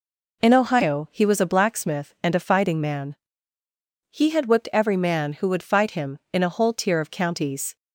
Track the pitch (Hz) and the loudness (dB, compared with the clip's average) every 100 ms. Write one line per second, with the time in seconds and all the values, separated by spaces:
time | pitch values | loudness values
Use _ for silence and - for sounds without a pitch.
0 | _ _ _ _ 233 254 247 247 175 143 | _ _ _ _ 4 6 4 0 0 -2
1 | 156 - 208 202 175 185 214 - 170 147 | -6 0 2 2 2 2 2 -2 -4 -6
2 | 147 _ 170 175 - 190 196 160 151 143 | -8 _ -2 -2 0 0 2 -2 -4 -6
3 | 139 147 _ _ _ _ _ _ _ _ | -8 -14 _ _ _ _ _ _ _ _
4 | _ - 302 311 240 226 - 214 220 190 | _ -2 0 0 2 0 2 -2 0 0
5 | 175 165 147 147 190 180 - 202 214 - | 0 0 -4 -4 -2 -2 0 0 0 -4
6 | 139 139 _ 185 180 - 226 226 - 165 | -8 -10 _ -2 -2 0 -2 0 -2 -2
7 | 151 - 175 170 147 135 - - _ | -2 -4 -4 -2 -6 -6 -10 -14 _